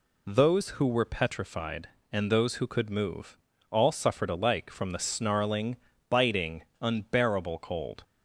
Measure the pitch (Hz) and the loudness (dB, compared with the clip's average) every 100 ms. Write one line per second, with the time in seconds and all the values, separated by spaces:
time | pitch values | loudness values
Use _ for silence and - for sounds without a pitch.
0 | _ _ - 101 151 190 - - 135 117 | _ _ 0 4 4 4 -2 -2 0 2
1 | 110 - 123 - 95 - 80 78 - _ | 0 0 -2 -2 -8 -6 -6 -8 -12 _
2 | _ 104 101 110 120 - 123 - 107 104 | _ -2 2 2 2 -2 -2 -2 -2 -2
3 | 101 - - - _ _ _ 110 135 - | -4 -6 -14 -20 _ _ _ 4 4 4
4 | 123 - 92 87 113 95 - - 95 90 | -2 0 -4 0 0 0 -4 -8 -6 -4
5 | - - 110 104 104 107 110 123 _ _ | -6 -2 0 2 2 0 -2 -8 _ _
6 | _ 120 127 101 82 80 - _ 117 113 | _ 4 4 2 -4 -8 -14 _ -2 -2
7 | - 127 120 98 85 82 - 87 64 50 | 0 0 2 0 -2 -8 -4 -6 -6 -10
8 | _ _ | _ _